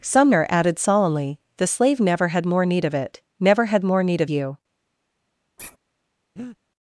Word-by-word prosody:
Sumner 265 - +3
added 170 -1 0
solemnly:" 155 -8 0 0.2
The 185 - -1
slave 255 +9 +1
never 180 -3 +1
had 175 0 -3
more 180 +1 0
need 180 -1 -1
of 150 -2 -3
it; 135 -3 -7 0.2
never 205 +5 +4
had 210 -3 0
more 190 0 +1
need 175 -2 -1
of 155 -1 -1
you." 140 -2 -5
180 Hz, 145 wpm, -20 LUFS, 160-200 Hz, 0.2 s, never